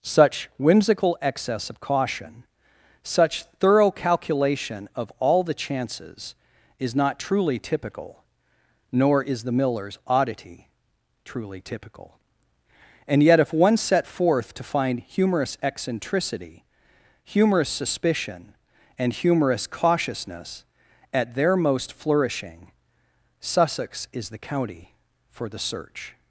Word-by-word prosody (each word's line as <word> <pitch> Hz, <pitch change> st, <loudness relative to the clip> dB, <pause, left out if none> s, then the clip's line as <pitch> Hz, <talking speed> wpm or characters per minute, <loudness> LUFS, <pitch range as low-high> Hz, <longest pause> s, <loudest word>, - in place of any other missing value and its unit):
Such -, -, +4 dB
whimsical 185 Hz, +4 st, +4 dB
excess 125 Hz, -5 st, -4 dB
of -, -, -16 dB
caution, 130 Hz, -3 st, -3 dB, 0.6 s
such 165 Hz, -1 st, +2 dB
thorough 200 Hz, +1 st, +6 dB
calculation 140 Hz, -, -1 dB
of 120 Hz, -4 st, -7 dB
all 175 Hz, +8 st, +4 dB
the 160 Hz, -3 st, -3 dB
chances, 130 Hz, -5 st, -7 dB, 0.5 s
is 130 Hz, -1 st, -4 dB
not 140 Hz, -1 st, +1 dB
truly 180 Hz, -, 0 dB
typical, -, -, -8 dB, 0.7 s
nor 140 Hz, +2 st, +4 dB
is 130 Hz, -4 st, -5 dB
the 125 Hz, -, -5 dB
miller's 120 Hz, -6 st, -2 dB
oddity 115 Hz, -9 st, -2 dB, 0.6 s
truly 100 Hz, -6 st, -10 dB
typical; 95 Hz, -, -14 dB, 0.9 s
and 140 Hz, 0 st, +4 dB
yet 165 Hz, +2 st, +8 dB
if 155 Hz, +1 st, +2 dB
one 185 Hz, +8 st, +6 dB
set 190 Hz, -4 st, +1 dB
forth 165 Hz, -9 st, 0 dB
to -, -, -11 dB
find 130 Hz, -4 st, -2 dB
humorous 180 Hz, -6 st, -1 dB
eccentricity, 115 Hz, -, -5 dB, 0.6 s
humorous 205 Hz, -8 st, +3 dB
suspicion, 145 Hz, -, -3 dB, 0.4 s
and 125 Hz, -2 st, -1 dB
humorous 145 Hz, -, +2 dB
cautiousness 125 Hz, -, -2 dB, 0.5 s
at 120 Hz, -2 st, -1 dB
their 160 Hz, +8 st, +3 dB
most 145 Hz, -8 st, 0 dB
flourishing, 125 Hz, -, -2 dB, 0.7 s
Sussex -, -, -1 dB
is 115 Hz, -7 st, -8 dB
the 110 Hz, -, -14 dB
county 95 Hz, -, -7 dB, 0.3 s
for -, -, -9 dB
the -, -, -13 dB
search. -, -, -7 dB
135 Hz, 110 wpm, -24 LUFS, 120-170 Hz, 0.9 s, yet